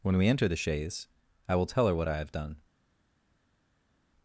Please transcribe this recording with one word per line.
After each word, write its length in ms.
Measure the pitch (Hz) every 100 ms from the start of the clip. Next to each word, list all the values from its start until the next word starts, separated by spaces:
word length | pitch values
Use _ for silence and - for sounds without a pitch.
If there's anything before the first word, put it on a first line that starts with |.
When 140 | 98 92
we 100 | 98
enter 200 | 135 104
the 80 |
chaise, 520 | 82 - 76 78 - - _ _ _ -
I 80 |
will 120 | 92 90
tell 200 | - 113
her 60 |
what 160 | 82 82
I 100 | 78
have 140 | 78
done. 280 | 80 76 76 _ _ _ _ _ _ _ _ _ _ _ _ _ _ _ _